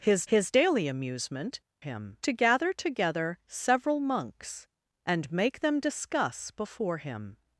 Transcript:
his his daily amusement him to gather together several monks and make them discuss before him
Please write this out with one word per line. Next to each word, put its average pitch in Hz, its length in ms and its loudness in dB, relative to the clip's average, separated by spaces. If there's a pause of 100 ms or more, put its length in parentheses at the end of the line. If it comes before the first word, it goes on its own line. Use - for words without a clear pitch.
his 202 260 4
his 208 220 2
daily 269 380 4
amusement 131 720 -6 (180)
him 107 420 -10
to 294 100 2
gather 247 420 4
together 170 760 -2
several 262 500 2
monks 262 680 -4 (400)
and 165 240 0
make 190 300 0
them 294 220 0
discuss - 720 -4
before 175 460 -4
him 107 380 -10 (240)